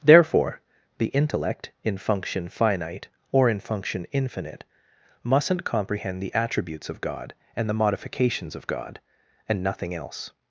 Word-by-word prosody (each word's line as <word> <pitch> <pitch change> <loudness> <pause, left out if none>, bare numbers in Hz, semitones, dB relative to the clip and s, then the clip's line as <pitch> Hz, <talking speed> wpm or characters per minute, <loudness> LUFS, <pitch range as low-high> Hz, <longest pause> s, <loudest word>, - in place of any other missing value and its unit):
Therefore 160 +2 +9 0.4
the 115 - +4
intellect, 145 +4 0
in 105 -3 0
function 95 -3 -1
finite, 95 -3 0 0.2
or 130 -2 +6
in 110 -3 0
function 95 -4 -4
infinite, 125 - -3 0.6
mustn't 145 +8 +3
comprehend 95 -2 -2
the 95 - -5
attributes 85 -9 -1
of - - -7
God - - -5 0.2
and 115 0 -1
the 105 - 0
modifications 105 -3 0
of - - -11
God, - - -5 0.5
and 100 -4 +1
nothing 90 -2 -2
else. 80 -3 -8
105 Hz, 135 wpm, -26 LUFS, 95-120 Hz, 0.6 s, Therefore